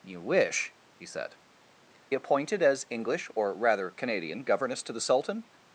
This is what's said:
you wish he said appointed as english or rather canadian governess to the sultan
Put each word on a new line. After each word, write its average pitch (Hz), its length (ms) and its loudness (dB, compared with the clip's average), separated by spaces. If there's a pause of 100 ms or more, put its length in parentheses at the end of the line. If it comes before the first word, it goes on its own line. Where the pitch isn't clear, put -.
you 92 180 -12
wish 113 520 2 (220)
he 90 100 -18
said - 300 -10 (800)
appointed 147 480 0
as 139 280 4
english 117 460 -2
or 101 180 2
rather 98 360 2
canadian 95 540 -4
governess 117 400 0
to - 80 -10
the 113 80 -8
sultan 175 500 0 (240)